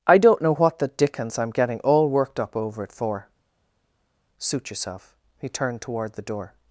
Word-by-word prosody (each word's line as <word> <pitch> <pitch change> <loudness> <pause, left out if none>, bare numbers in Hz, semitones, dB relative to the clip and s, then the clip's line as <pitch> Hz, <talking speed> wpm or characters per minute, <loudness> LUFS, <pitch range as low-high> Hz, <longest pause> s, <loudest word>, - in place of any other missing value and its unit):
I 175 - +11
don't 220 -1 +7
know 160 -1 +3
what 165 +1 +3
the 140 - +1
dickens 140 -5 -1
I'm 115 -1 -2
getting 120 -1 0
all 150 +2 +5
worked 135 -1 0
up - - -5
over 110 -1 -4
it 100 - -13
for. 105 -4 -5 1.1
Suit - - -3
yourself." - - -8 0.2
He - - -9
turned 120 -3 -4
toward 110 -3 -6
the 105 - -10
door. 105 -3 -9
125 Hz, 190 wpm, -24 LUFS, 110-145 Hz, 1.1 s, I